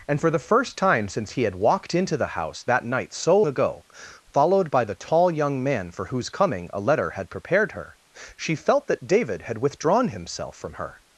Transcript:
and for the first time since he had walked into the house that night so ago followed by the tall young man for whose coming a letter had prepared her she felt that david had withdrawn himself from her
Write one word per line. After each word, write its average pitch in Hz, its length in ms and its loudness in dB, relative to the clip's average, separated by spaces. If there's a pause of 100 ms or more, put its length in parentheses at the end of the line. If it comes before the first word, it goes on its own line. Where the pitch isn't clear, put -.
and 147 120 0
for 165 120 2
the 160 80 0
first 233 380 2
time 143 300 2
since 110 240 -6
he 131 120 0
had 98 120 0
walked 127 400 2
into 170 220 0
the 107 100 0
house 80 400 -6
that 123 180 2
night 117 280 -4
so 190 320 4
ago 123 400 -2 (460)
followed 170 380 4
by 127 140 4
the 101 100 -4
tall 175 360 2
young 143 320 -2
man 117 300 -2
for 92 140 -8
whose 123 240 -4
coming 101 440 -2
a 101 60 -4
letter 107 320 0
had 95 180 -8
prepared 170 420 -2
her 80 260 -14 (380)
she 160 200 -2
felt 254 320 0
that 165 200 -2
david 135 340 0
had 110 160 -6
withdrawn 165 500 0
himself 82 480 -10
from 80 180 -12
her - 300 -12 (140)